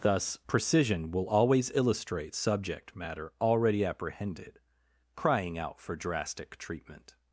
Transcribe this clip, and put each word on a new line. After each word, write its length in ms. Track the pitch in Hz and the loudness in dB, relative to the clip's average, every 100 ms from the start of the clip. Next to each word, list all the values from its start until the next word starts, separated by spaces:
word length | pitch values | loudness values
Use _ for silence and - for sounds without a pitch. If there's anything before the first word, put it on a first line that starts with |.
Thus 360 | 104 98 - - - | 4 2 0 -8 -2
precision 640 | 120 - 160 127 90 82 | 0 4 2 4 0 0
will 180 | 90 92 | -2 2
always 420 | 107 123 135 123 | 4 6 4 2
illustrate 640 | 139 123 - - 87 - | 2 2 2 -2 -6 -6
subject 600 | - - 104 95 76 - | -2 0 0 -2 -8 -10
matter 380 | 101 82 80 78 _ | -10 -10 -8 -10 _
already 440 | 113 113 113 104 | 2 4 4 4
apprehended 720 | 95 73 80 - 101 76 - - _ _ _ _ _ - | 0 -2 -6 -6 -8 -8 -14 -20 _ _ _ _ _ -4
crying 400 | 165 127 90 82 | 0 0 -2 -6
out 220 | 80 - | -6 -8
for 160 | - 80 | -10 -6
drastic 600 | 90 82 76 - - - | -4 -4 -4 -10 -14 -14
treatment. 600 | - 82 - 76 - _ _ | -10 -10 -12 -20 -20 _ _